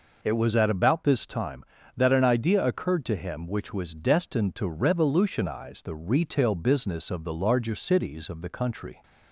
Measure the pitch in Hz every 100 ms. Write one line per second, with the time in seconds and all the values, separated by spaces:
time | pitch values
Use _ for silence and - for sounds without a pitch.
0 | _ _ 110 113 113 113 107 95 120 165
1 | 147 131 - 120 87 65 - _ - -
2 | 127 131 127 120 131 196 131 - - 180
3 | - 95 87 78 85 104 - 98 87 80
4 | 113 160 - 117 101 - 95 78 131 175
5 | 151 151 208 - 90 65 127 - - 80
6 | 82 139 165 - 120 95 92 139 104 82
7 | - 90 80 82 98 127 113 107 - 180
8 | 98 78 80 82 87 - 127 - 67 -
9 | _ _ _